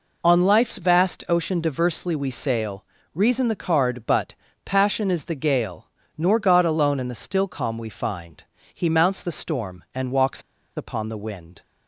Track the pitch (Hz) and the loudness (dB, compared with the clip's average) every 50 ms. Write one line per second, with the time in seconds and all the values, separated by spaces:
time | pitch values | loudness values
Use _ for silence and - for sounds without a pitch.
0 | _ _ _ _ - 170 175 175 180 196 202 220 247 - - 190 165 180 175 175 | _ _ _ _ 4 4 6 6 6 4 4 4 2 0 -4 -4 0 2 4 4
1 | 185 185 - _ - - 170 170 - - 190 175 151 160 135 147 170 175 - - | 4 2 -2 _ -2 0 0 0 0 -2 -4 -2 -2 -2 0 0 0 0 0 -2
2 | - 180 165 143 139 135 123 - - 143 123 113 110 104 98 98 _ _ _ _ | -4 -4 -4 -2 -2 -4 -6 -4 -2 -2 0 0 0 -4 -6 -8 _ _ _ _
3 | _ _ _ 165 202 240 240 262 254 233 220 - - - 170 147 131 123 123 120 | _ _ _ 2 2 2 2 2 0 0 -2 -4 0 0 2 4 4 2 0 -4
4 | - - 131 110 98 - - _ _ _ _ _ _ - 196 196 196 208 - - | 0 2 2 2 0 -4 -14 _ _ _ _ _ _ 0 2 2 2 2 0 -2
5 | 214 190 190 196 - - 165 135 139 151 139 127 113 95 85 80 _ _ _ _ | 0 0 0 -2 -2 -6 -8 -2 0 0 2 2 0 -2 -6 -12 _ _ _ _
6 | _ _ _ - 160 180 208 226 - 196 180 180 175 165 156 160 147 143 143 135 | _ _ _ -2 0 2 2 2 4 4 4 4 4 2 2 2 2 2 0 0
7 | 127 123 123 - - - - 190 196 185 - - 139 113 113 113 113 110 - - | -2 -4 -6 -8 -10 -4 -2 -2 -2 -2 -4 -4 -4 -4 -2 -4 -8 -10 -8 -4
8 | 131 113 98 87 85 85 78 - - _ _ _ _ _ _ - 180 165 160 160 | -4 -4 -4 -6 -10 -14 -18 -20 -20 _ _ _ _ _ _ -2 0 2 4 4
9 | 165 190 190 - - 180 - - - - 160 127 107 95 92 87 _ _ _ 131 | 4 2 0 -2 -6 -6 -6 -6 -4 -4 -4 -4 -4 -6 -8 -12 _ _ _ -4
10 | 131 127 127 135 131 135 - - - _ _ _ _ _ _ 160 - - - 113 | -4 -2 2 2 2 2 0 -8 -18 _ _ _ _ _ _ -10 -10 -6 -6 -4
11 | 107 110 113 107 101 110 101 90 82 82 85 - _ _ _ _ _ | -4 -4 -6 -6 -6 -8 -8 -8 -12 -18 -20 -20 _ _ _ _ _